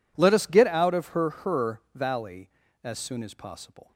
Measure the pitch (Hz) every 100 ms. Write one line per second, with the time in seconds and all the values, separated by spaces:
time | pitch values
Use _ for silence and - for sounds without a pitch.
0 | _ - 180 208 - 180 240 165 180 175
1 | - 170 160 - 196 156 113 110 _ 127
2 | 131 127 107 90 95 _ _ _ 123 113
3 | - 120 107 - 104 85 - - -